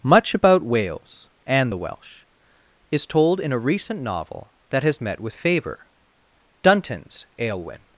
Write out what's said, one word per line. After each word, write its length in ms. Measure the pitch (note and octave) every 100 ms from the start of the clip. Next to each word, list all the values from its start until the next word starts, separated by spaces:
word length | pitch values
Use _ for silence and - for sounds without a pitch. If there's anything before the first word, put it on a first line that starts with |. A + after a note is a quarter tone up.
Much 300 | B2 F#3+ -
about 300 | G3 F#3+ F#3
Wales 640 | A#2 A#2 F#2+ D2+ - - - _
and 260 | - C3+ B2+
the 80 | F#2
Welsh 460 | E2 - - - _ _ _ _ _ _ _
is 160 | D3+
told 360 | - D#3+ D#3+ F#3+
in 100 | D3+
a 80 | B2+
recent 420 | A#2+ G3 - G#3+
novel 520 | A#2+ F2 D#2 - - _ _
that 160 | C3+
has 160 | D3+ D3
met 180 | A2 F#2
with 160 | A2+
favor, 520 | - E3+ F3 - A#1 _ _ _ _ _ _ _ _
Dunton's 640 | F#3 G3+ - F#2+ - - - -
"Aylwin." 420 | A#2 G2 E2 - _